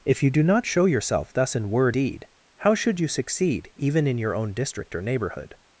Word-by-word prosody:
If 135 Hz, +2 st, +1 dB
you 135 Hz, -, +5 dB
do 155 Hz, +3 st, +4 dB
not 200 Hz, +9 st, +4 dB
show 175 Hz, +1 st, +3 dB
yourself 190 Hz, -, 0 dB
thus 130 Hz, +1 st, 0 dB
in 110 Hz, -5 st, -3 dB
word 125 Hz, +2 st, +2 dB
deed 130 Hz, 0 st, -3 dB, 0.3 s
how 210 Hz, +2 st, +4 dB
should 220 Hz, -3 st, 0 dB
you 165 Hz, -, +1 dB
succeed, 180 Hz, +3 st, -2 dB
even 145 Hz, +2 st, +1 dB
in 130 Hz, -4 st, 0 dB
your 110 Hz, -1 st, -2 dB
own 110 Hz, -1 st, -4 dB
district 130 Hz, +6 st, -5 dB
or -, -, -5 dB
neighborhood? 130 Hz, +2 st, -5 dB
135 Hz, 215 wpm, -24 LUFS, 125-170 Hz, 0.3 s, you